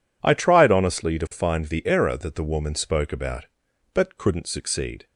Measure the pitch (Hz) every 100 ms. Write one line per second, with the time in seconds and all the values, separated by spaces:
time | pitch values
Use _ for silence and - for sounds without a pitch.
0 | _ _ 151 147 - 175 135 95 92 -
1 | 82 80 80 - 87 82 76 80 - 185
2 | 92 64 78 78 78 78 76 73 - 78
3 | 73 69 65 62 - _ _ _ _ -
4 | 185 - - 85 - - - - 64 57
5 | -